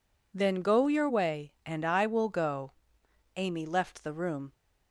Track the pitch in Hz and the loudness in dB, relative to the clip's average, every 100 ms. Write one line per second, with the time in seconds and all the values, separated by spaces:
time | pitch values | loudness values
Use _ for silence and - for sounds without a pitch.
0 | _ _ _ 190 196 185 180 220 285 302 | _ _ _ 0 0 2 4 4 4 2
1 | 294 233 170 151 147 _ - 160 160 180 | 2 2 0 -2 -10 _ -8 -4 0 2
2 | 214 226 220 180 156 139 135 _ _ _ | 2 0 0 0 -2 -2 -8 _ _ _
3 | _ _ _ - 190 170 156 180 180 - | _ _ _ -6 -4 -4 0 0 -2 -8
4 | 151 151 180 143 139 _ _ _ _ | -10 -4 -4 -4 -8 _ _ _ _